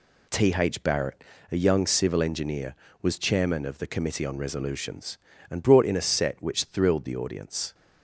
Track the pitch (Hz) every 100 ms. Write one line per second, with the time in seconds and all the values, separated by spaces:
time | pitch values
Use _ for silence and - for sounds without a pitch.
0 | _ _ _ - 101 90 87 - 80 73
1 | 67 - - - - 87 95 95 90 -
2 | 92 85 80 82 76 73 65 - - _
3 | 92 - - 98 90 80 69 69 - -
4 | 82 - 71 69 69 69 69 67 - 50
5 | - - _ - - 85 120 131 98 95
6 | - - 76 - 82 - - - 92 78
7 | 64 62 62 50 50 - - _ _ _